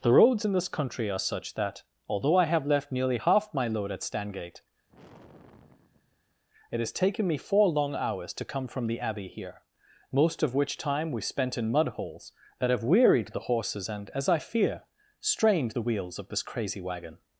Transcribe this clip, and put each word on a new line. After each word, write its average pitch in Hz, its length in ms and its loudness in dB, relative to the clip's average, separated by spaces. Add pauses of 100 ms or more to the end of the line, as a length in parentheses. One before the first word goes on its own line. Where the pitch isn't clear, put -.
"The 120 120 4
roads 214 340 6
in 196 80 0
this 180 160 -2
country 120 400 -4
are 95 100 -2
such - 360 -6
that, 101 260 -4 (260)
although 127 300 2
I 175 80 4
have 151 200 0
left 143 240 2
nearly 127 280 0
half 175 360 2
my 127 160 0
load 107 220 0
at 95 140 -4
Stangate, 98 580 -6 (2000)
it 120 80 -2
has 113 120 -2
taken 190 360 0
me 160 100 0
four 196 320 2
long 147 260 0
hours 104 400 -4
to 117 100 -6
come 131 220 -4
from 120 200 -4
the 117 120 -2
Abbey 104 300 -4
here, 92 320 -10 (500)
most 151 320 2
of 127 120 -2
which 139 240 0
time 151 320 -2
we 117 100 -2
spent 127 380 -4
in 110 120 0
mud 143 180 2
holes 87 440 -10 (260)
that 123 120 0
have 113 140 0
wearied 170 480 4
the - 180 -6
horses 107 360 -2
and, 104 280 -8
as 139 160 0
I 160 80 4
fear, 156 460 -2 (360)
strained 170 520 2
the 117 120 -2
wheels 104 380 -2
of 95 80 -12
this - 160 -6
crazy 104 360 -6
wagon. 87 380 -8 (220)